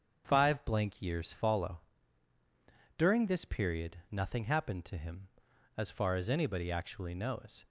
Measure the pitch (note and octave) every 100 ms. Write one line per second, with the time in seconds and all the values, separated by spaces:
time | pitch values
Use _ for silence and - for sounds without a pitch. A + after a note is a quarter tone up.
0 | _ _ - C#3 C#3+ C#3+ - A2 G#2 -
1 | F2+ E2+ E2 - A2 G#2+ E2+ E2+ _ _
2 | _ _ _ _ _ _ - _ _ -
3 | E3 A#3 G#3+ F#3 - - F#2+ E2 E2 F2
4 | - G2+ F#2+ B2 G#2+ D#3 C3+ F2+ - F2+
5 | E2 F2+ G2 _ _ _ _ - G#2+ -
6 | G2 F#2 F#2 D3 C#3 F#2 F2 F2 - -
7 | F2+ F2 A#2 A#2+ - - -